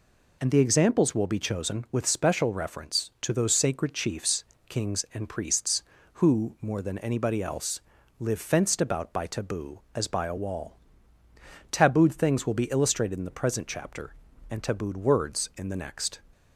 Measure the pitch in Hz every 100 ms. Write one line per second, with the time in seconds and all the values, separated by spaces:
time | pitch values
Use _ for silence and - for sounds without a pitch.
0 | _ _ _ _ 127 143 127 151 196 240
1 | 156 113 98 104 - 92 80 110 123 127
2 | - - 156 180 127 95 80 - 80 -
3 | - _ - 120 113 - 139 131 147 -
4 | 117 80 - - - _ _ 123 104 98
5 | - 104 104 - 101 - - - _ -
6 | _ - 170 113 113 - 107 107 95 95
7 | 113 117 113 110 90 76 - - _ _
8 | _ _ 113 107 - 160 196 - 147 85
9 | 85 90 85 - 98 92 71 71 _ -
10 | 107 92 85 90 98 87 - - _ _
11 | _ _ _ - - - - - 151 139
12 | 160 - 156 135 - 110 120 135 143 -
13 | 107 92 92 - 127 117 - - - -
14 | 73 - - - - 107 - 104 104 95
15 | 110 131 78 - - - 95 95 71 -
16 | - - - _ _